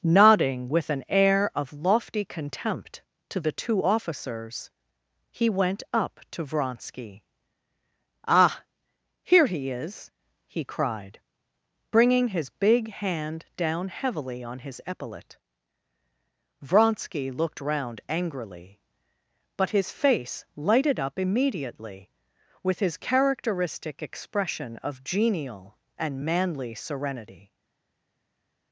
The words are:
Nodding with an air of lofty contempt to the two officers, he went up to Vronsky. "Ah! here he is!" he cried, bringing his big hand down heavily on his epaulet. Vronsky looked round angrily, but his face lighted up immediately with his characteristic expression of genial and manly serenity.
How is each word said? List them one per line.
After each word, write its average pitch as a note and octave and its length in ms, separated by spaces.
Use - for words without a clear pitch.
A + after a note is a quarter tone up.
Nodding E3 640
with D3+ 220
an C#3 180
air G3 460
of C#3 200
lofty G3 520
contempt - 760
to - 100
the D3+ 120
two G3+ 320
officers, C#3 880
he - 180
went F#3+ 360
up F#3+ 280
to - 120
Vronsky. B2+ 800
"Ah! F3 360
here F4 220
he C#3 260
is!" C#3 400
he E3 160
cried, A2 560
bringing B3 380
his F3 200
big A3 440
hand D#3+ 540
down E3+ 320
heavily C#3 520
on A#2+ 200
his C3 260
epaulet. A#2+ 500
Vronsky E3 680
looked D#3 280
round C#3 480
angrily, A2+ 720
but F#3+ 140
his G3 200
face G3 540
lighted G#3 460
up C#3 180
immediately E3 880
with F#3 160
his F#3 180
characteristic A3 1040
expression D#3 760
of C3+ 260
genial D3 760
and D3 260
manly D#3 520
serenity. B2 760